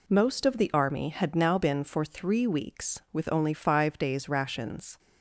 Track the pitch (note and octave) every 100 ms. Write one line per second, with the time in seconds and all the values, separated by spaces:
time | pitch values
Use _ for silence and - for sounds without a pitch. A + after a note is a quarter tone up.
0 | _ G3 A#3+ - C4+ B3 G3+ D3+ C#3 C#3
1 | C#3 - D#3 E3 E3 F#3 E3+ C#3+ C#3+ D#3+
2 | D#3 - F3 A3+ B3 D3+ - - - -
3 | _ D#3 - D#3+ D#3 D#3 - D3+ D3+ -
4 | C#3 C3+ C#3+ C#3+ C3 - A2+ - - -
5 | _ _